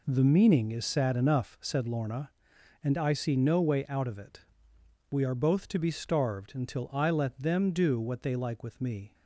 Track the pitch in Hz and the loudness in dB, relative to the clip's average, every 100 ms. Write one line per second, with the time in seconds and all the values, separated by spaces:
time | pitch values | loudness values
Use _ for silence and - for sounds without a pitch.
0 | - 131 135 160 226 147 110 117 - 147 | 0 2 6 6 6 6 2 -6 -4 -2
1 | 131 123 131 147 - - - 143 117 117 | 0 2 2 2 -2 -12 -6 -4 -4 -4
2 | 110 120 143 _ _ _ - _ 147 143 | -4 -8 -10 _ _ _ -20 _ -2 0
3 | 147 147 - 131 135 175 165 139 139 139 | 0 0 0 2 4 4 2 0 -2 -4
4 | 127 101 98 - _ _ _ _ - _ | -4 -8 -16 -20 _ _ _ _ -20 _
5 | _ 139 131 127 151 196 - 185 165 147 | _ -2 0 0 2 0 -2 -2 -2 -4
6 | - 160 123 98 101 131 123 127 - 139 | -2 0 0 -4 -8 -8 -6 -6 -6 -2
7 | 156 160 139 - 151 180 196 170 170 120 | 0 0 -2 -2 -2 0 0 2 2 2
8 | 113 123 139 123 123 117 117 - 127 107 | -2 -4 -4 -4 -4 -6 -12 -6 -6 -6
9 | 101 _ | -12 _